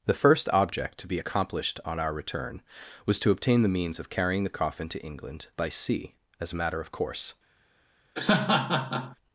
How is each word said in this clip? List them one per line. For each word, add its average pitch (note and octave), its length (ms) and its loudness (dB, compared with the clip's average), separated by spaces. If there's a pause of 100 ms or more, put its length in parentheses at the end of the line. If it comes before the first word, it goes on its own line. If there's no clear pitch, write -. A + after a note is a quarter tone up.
The G2+ 80 4
first D3 360 6
object F#2 480 0
to - 80 -12
be E2+ 120 -2
accomplished - 680 -4
on E2 160 -4
our D#2 140 -2
return D2+ 480 -8 (440)
was G#2 140 4
to G#2 120 4
obtain A#2+ 320 4
the G#2+ 40 6
means F2 320 0
of D#2+ 80 -10
carrying F#2 360 0
the G2 60 -2
coffin E2 400 -2
to - 160 -8
England D2 420 -10 (100)
by E2 100 -2
sea, - 460 -2 (260)
as E2+ 140 -4
a E2+ 40 -4
matter E2 220 -2
of - 120 -10
course. - 420 -4 (2000)